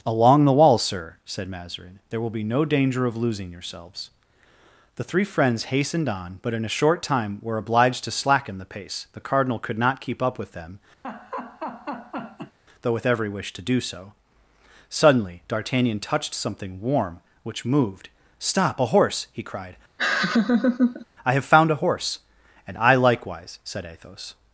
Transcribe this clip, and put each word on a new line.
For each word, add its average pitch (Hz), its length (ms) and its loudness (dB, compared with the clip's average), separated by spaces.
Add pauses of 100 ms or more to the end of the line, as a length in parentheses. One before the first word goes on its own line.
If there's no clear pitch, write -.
"Along 120 420 6
the 139 80 6
wall, 135 260 8
sir," 85 460 -6
said 95 220 -8
Mazarin, 90 520 -14 (100)
"there 113 100 -6
will 117 120 -4
be 110 120 -4
no 123 220 0
danger 135 400 0
of 117 100 -2
losing 107 360 -4
yourselves." 87 580 -16 (880)
The - 80 -8
three 190 220 0
friends 127 400 2
hastened 143 440 -2
on, 92 320 -8
but 113 140 -4
in 113 100 -4
a 107 120 -6
short 165 260 2
time 107 380 -2
were 113 180 -4
obliged 117 460 2
to 113 60 -8
slacken 131 460 0
the 95 80 -12
pace. - 480 -14
The - 80 -16
cardinal 127 380 0
could 110 180 -6
not 127 240 0
keep 123 220 -6
up 127 160 -2
with 104 140 -12
them, 87 260 -14 (2000)
though 120 100 0
with 113 140 -2
every 113 220 0
wish 101 260 -10
to 95 80 -14
do 123 180 0
so. 92 320 -14 (760)
Suddenly 107 600 4
D'Artagnan 117 500 -2
touched - 360 -6
something 95 460 -8
warm, 104 380 -2 (240)
which - 220 -10
moved. 117 440 0 (300)
"Stop! 175 400 -2
a 127 80 2
horse!" 127 460 2
he 110 100 -10
cried; 92 340 -12 (1500)
"I 123 60 4
have 135 120 0
found 160 240 6
a 151 120 0
horse!" - 380 -2 (480)
"And 98 100 -14
I, 120 180 6
likewise," 113 680 0
said 95 220 -10
Athos. 85 500 -18 (180)